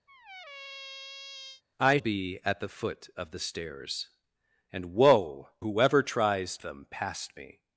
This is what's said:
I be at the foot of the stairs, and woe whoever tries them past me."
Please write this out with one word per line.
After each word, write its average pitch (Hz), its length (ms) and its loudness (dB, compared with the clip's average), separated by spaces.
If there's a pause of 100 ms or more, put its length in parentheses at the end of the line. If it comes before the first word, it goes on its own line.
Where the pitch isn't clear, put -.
(1800)
I 135 180 4
be 98 480 -4
at 101 160 -2
the 104 80 -6
foot - 480 -8
of 85 160 -8
the 90 80 -10
stairs, 76 720 -8 (600)
and 90 240 -8
woe 98 540 6 (120)
whoever 127 440 4
tries 101 580 0
them 71 280 -12
past - 460 -8
me." 69 280 -18 (120)